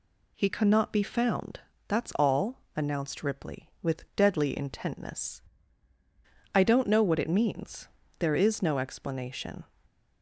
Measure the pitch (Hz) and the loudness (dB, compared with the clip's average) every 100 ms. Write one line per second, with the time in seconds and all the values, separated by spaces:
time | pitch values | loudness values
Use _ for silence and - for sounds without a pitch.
0 | _ _ _ _ 202 - 208 214 - 208 | _ _ _ _ -2 2 4 4 2 -2
1 | 202 - 240 170 - - _ _ _ 214 | -2 0 0 -2 -6 -14 _ _ _ -4
2 | - - 143 135 208 262 _ - 147 143 | -4 0 2 2 -2 -6 _ -4 -2 -4
3 | 143 - 139 135 - - - _ 165 160 | -6 -6 -6 -6 -10 -12 -16 _ -2 -2
4 | - - 202 190 143 - 139 - 160 - | -4 2 4 4 0 0 -6 -4 -6 -6
5 | - - - - - _ _ _ _ _ | -10 -10 -12 -14 -20 _ _ _ _ _
6 | _ _ _ _ _ 196 190 247 247 214 | _ _ _ _ _ 2 4 4 4 2
7 | 202 160 151 185 226 - - - - _ | 4 2 2 2 0 -2 -12 -14 -18 _
8 | _ _ 165 143 208 214 170 139 135 - | _ _ 0 4 2 2 0 0 -2 -8
9 | 139 131 127 - - - - _ _ _ | -8 -6 -6 -8 -10 -10 -14 _ _ _
10 | _ _ | _ _